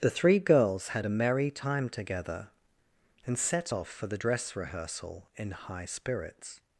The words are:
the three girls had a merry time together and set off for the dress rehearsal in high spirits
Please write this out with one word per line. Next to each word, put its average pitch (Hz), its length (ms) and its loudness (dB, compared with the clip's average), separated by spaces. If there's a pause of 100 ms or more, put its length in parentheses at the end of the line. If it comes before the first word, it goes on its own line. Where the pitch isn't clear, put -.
the 135 80 4
three 185 300 6
girls 117 500 6
had 107 160 -2
a 107 60 0
merry 123 400 2
time 139 400 -2
together 92 580 -6 (760)
and 123 120 -2
set - 360 -2
off 92 180 -2
for - 160 -8
the 101 120 -4
dress - 380 -2
rehearsal 87 840 -8
in 104 140 -6
high 92 340 -10
spirits - 720 -8 (200)